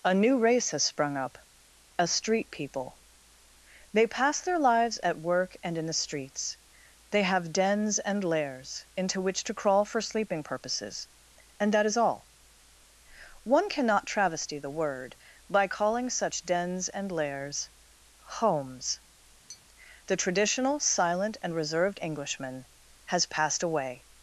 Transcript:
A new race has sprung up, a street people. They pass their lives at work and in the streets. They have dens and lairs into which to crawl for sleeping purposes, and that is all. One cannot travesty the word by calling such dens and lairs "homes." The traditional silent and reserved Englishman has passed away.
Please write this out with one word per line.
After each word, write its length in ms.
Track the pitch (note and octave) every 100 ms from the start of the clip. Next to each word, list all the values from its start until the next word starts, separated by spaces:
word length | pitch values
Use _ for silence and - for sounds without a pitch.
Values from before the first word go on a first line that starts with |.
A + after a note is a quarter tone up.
A 120 | F#3
new 240 | F#3+ A3 C4+
race 320 | A3+ A#3+ -
has 100 | D3+
sprung 340 | - - D3
up, 220 | C#3 C3 - - - - - - -
a 80 | E3+
street 420 | - - A3+ -
people. 480 | - C#3+ C3+ - - - - - - - - - - -
They 140 | G#3 A3+
pass 340 | - C4+ D4+
their 160 | - F4+
lives 420 | C4+ A#3 A#3 A3
at 160 | F3 D#3
work 360 | E3 F3+ F#3 -
and 160 | F3 E3
in 80 |
the 160 | D#3+ D#3+
streets. 560 | - D3 C3+ - - - - - - - -
They 100 | G#3
have 320 | F#3 F#3+ E3+
dens 460 | F#3+ F#3+ G#3 G#3+ G3+
and 240 | G#3 G3+
lairs 640 | F#3 D#3+ C#3+ C3 C3 - - -
into 240 | F#3 F#3+
which 220 | F#3+ F#3
to 100 | -
crawl 320 | G#3+ G#3 G3
for 160 | G#3 A3+
sleeping 400 | - A3 G#3+ E3
purposes, 680 | - C3 B2+ - G#2 - - - - - - -
and 120 | G#3
that 100 | G#3
is 120 | G#3+ A3
all. 280 | G#3 A#2+ - _ - - - - - - - - - -
One 260 | G#3+ C#4+ G4+
cannot 380 | D#4 A#3+ G3+ -
travesty 500 | - F#3 D#3+ - D3
the 180 | C#3
word 400 | D3+ D#3 C3 B2+ - - - -
by 200 | G3 G3
calling 420 | - G#3 A#3 B3+
such 380 | - F3 - -
dens 420 | F3 F3 F#3 F3+
and 220 | G3+ G3
lairs 580 | E3 D3 C#3 C#3 C#3+ - - - - - -
"homes." 840 | - - A3 D#3 C3 B2+ - - - - - - - - - - - - -
The 100 | F#3+
traditional 640 | F#3+ F3+ G#3 - C4 D4
silent 560 | - - F3 F3+ G#3+ G#3+
and 120 | F3
reserved 440 | E3 D3+ D#3+ F#3+ G3
Englishman 640 | - D3 C#3+ - C3+ C3 B2+ - - - -
has 180 | F3+ -
passed 360 | - D3+ -
away. 440 | F3 D#3 C3 B2+ - -